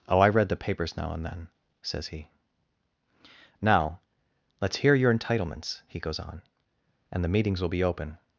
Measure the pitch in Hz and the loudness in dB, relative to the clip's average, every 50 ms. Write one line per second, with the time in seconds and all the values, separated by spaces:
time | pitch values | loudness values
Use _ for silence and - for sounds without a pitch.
0 | _ - 95 92 98 104 104 110 107 92 90 - - - 98 - 85 80 - - | _ 2 6 6 6 6 6 4 2 2 -2 -4 -4 -6 -4 -2 -4 -6 -4 -8
1 | 82 80 80 82 80 80 - 87 82 - _ _ _ _ _ _ - - - 80 | -6 -6 -6 -6 -8 -8 -10 -10 -14 -16 _ _ _ _ _ _ -12 -10 -10 -8
2 | 78 - - 80 78 _ _ _ _ _ _ _ _ _ _ _ _ _ _ _ | -10 -10 -12 -14 -14 _ _ _ _ _ _ _ _ _ _ _ _ _ _ _
3 | _ _ _ _ - - - - - _ _ _ 101 107 104 87 78 76 82 - | _ _ _ _ -20 -20 -20 -20 -20 _ _ _ 2 4 4 4 4 0 -6 -10
4 | _ _ _ _ _ _ _ _ _ _ _ _ 101 98 - - - 139 143 135 | _ _ _ _ _ _ _ _ _ _ _ _ -4 -4 -4 2 2 4 4 6
5 | 127 123 117 113 - - 117 113 92 78 - - - - - - _ _ - - | 4 4 4 2 0 -2 -2 -2 -2 -4 -8 -10 -12 -12 -14 -14 _ _ -12 -8
6 | - 80 78 - 82 80 80 82 _ _ _ _ _ _ _ _ _ _ _ _ | -6 -6 -6 -6 -10 -12 -14 -16 _ _ _ _ _ _ _ _ _ _ _ _
7 | _ _ - 92 87 82 92 107 110 104 98 90 92 82 87 90 90 90 87 - | _ _ -4 -2 0 2 2 2 2 0 0 -2 -2 -2 0 0 0 0 0 -2
8 | 80 76 82 _ _ _ _ | -8 -10 -10 _ _ _ _